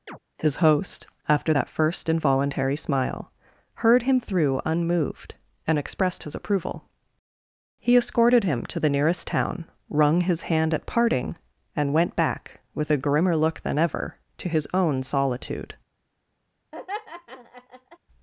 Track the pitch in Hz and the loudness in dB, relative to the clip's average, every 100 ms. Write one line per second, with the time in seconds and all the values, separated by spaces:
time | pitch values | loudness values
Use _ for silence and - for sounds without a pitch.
0 | - - _ _ 156 - 160 151 185 - | -18 -20 _ _ -4 2 2 2 -2 -12
1 | - _ - 151 - 147 - - 156 - | -16 _ 0 0 2 0 0 0 0 0
2 | - 160 151 135 143 139 135 143 - 135 | -2 0 2 2 0 0 -2 -2 -2 -2
3 | 127 - - _ _ _ _ - 226 240 | -2 -4 -10 _ _ _ _ 0 4 4
4 | 240 262 - 185 143 135 - 165 165 175 | 4 0 2 2 2 0 0 0 0 0
5 | 151 - - - _ _ - 151 139 - | 0 -4 -16 -20 _ _ -2 -2 -2 -2
6 | 185 - 151 - - 196 - - _ _ | -2 -2 -10 -10 -2 -2 -2 -8 _ _
7 | _ _ _ _ _ _ _ _ - 247 | _ _ _ _ _ _ _ _ 2 2
8 | 240 - 233 240 202 123 - 160 147 143 | 4 2 4 4 2 -2 -4 -2 0 2
9 | 151 175 - 143 120 - - _ _ 147 | 2 0 -2 -2 -2 -6 -12 _ _ 2
10 | 147 170 175 165 - 160 160 160 - 233 | 4 4 2 -2 0 0 2 -2 -2 0
11 | 233 131 - 170 _ _ _ - 143 151 | 2 0 -4 -10 _ _ _ -4 0 2
12 | 175 - 151 - - - _ - 151 147 | 0 0 -2 -2 -12 -20 _ -6 -2 0
13 | 143 147 185 160 156 - 139 139 165 - | 2 2 2 2 0 0 -2 0 0 -2
14 | - - _ - 170 156 151 185 170 135 | -6 -10 _ -10 -2 -2 0 0 0 0
15 | 131 139 139 120 - - - - _ _ | -2 0 0 -2 -4 -6 -8 -14 _ _
16 | _ _ _ _ _ _ _ 330 - 415 | _ _ _ _ _ _ _ -14 -8 -10
17 | - 349 - 262 240 247 _ 247 _ 339 | -10 -18 -16 -20 -18 -20 _ -20 _ -20
18 | _ _ | _ _